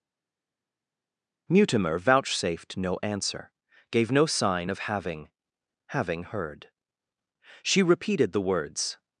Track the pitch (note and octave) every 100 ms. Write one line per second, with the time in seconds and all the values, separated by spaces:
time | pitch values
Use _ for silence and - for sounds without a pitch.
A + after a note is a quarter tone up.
0 | _ _ _ _ _ _ _ _ _ _
1 | _ _ _ _ _ F3+ G#3 A#2 F2 E2
2 | G2 C3 - - F#2 E2 - - F#2 F#2
3 | G#2 G#2 - - - _ _ _ _ A#2
4 | A2 C3+ D#3 - G#2 F2+ F2 G2 - G2+
5 | F2 D#2 D2 _ _ _ _ _ _ D3
6 | F2+ E2 F2 A2 D#2+ C#2+ - _ _ _
7 | _ _ _ _ - - - F#3 F3 F3
8 | - F#3+ G#2+ G#2 F#2 F2+ D2 - - -
9 | _ _